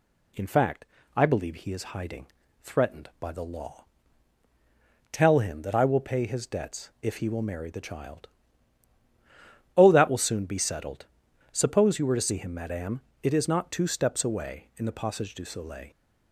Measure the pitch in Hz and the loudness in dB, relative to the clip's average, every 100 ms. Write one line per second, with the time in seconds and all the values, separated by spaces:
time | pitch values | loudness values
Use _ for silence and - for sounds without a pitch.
0 | _ _ _ - 95 147 107 71 - _ | _ _ _ -10 0 2 2 -2 -18 _
1 | _ - 151 120 87 80 - 92 - 101 | _ 2 4 2 -2 -8 -8 -8 -8 -8
2 | 87 67 - _ _ _ - - 123 - | -8 -10 -16 _ _ _ -2 0 0 -2
3 | - _ 85 82 85 85 71 - _ _ | -20 _ -10 -8 -10 -10 -12 -14 _ _
4 | _ _ _ _ _ _ _ _ _ _ | _ _ _ _ _ _ _ _ _ _
5 | _ - 160 156 98 76 78 113 131 135 | _ 2 6 6 2 -6 -2 2 4 2
6 | 135 127 117 127 - 92 - - - _ | 0 -4 -4 -6 -6 -8 -8 -12 -18 _
7 | 113 - 110 113 110 85 82 87 - 78 | -6 -4 -4 -2 -4 -6 -8 -10 -12 -12
8 | 67 76 - _ _ _ _ _ _ _ | -12 -16 -20 _ _ _ _ _ _ _
9 | _ _ _ - - _ _ - 190 156 | _ _ _ -20 -20 _ _ 8 10 10
10 | 151 123 - 107 92 98 - 78 71 67 | 6 2 0 -2 -2 -4 -4 -6 -8 -12
11 | - _ _ _ _ - 156 202 214 160 | -18 _ _ _ _ -2 2 4 4 4
12 | 139 120 - 92 90 85 85 87 90 127 | 0 0 0 -4 -6 -8 -6 -6 -6 -8
13 | _ _ 139 151 147 165 - - 175 - | _ _ 0 0 2 -2 -2 -4 -4 0
14 | 127 - 127 107 69 69 _ - 110 - | -2 0 -4 -4 -6 -12 _ -6 -6 -4
15 | 110 - 101 - 87 95 80 69 64 _ | -8 -6 -10 -10 -12 -12 -12 -14 -16 _
16 | _ _ _ | _ _ _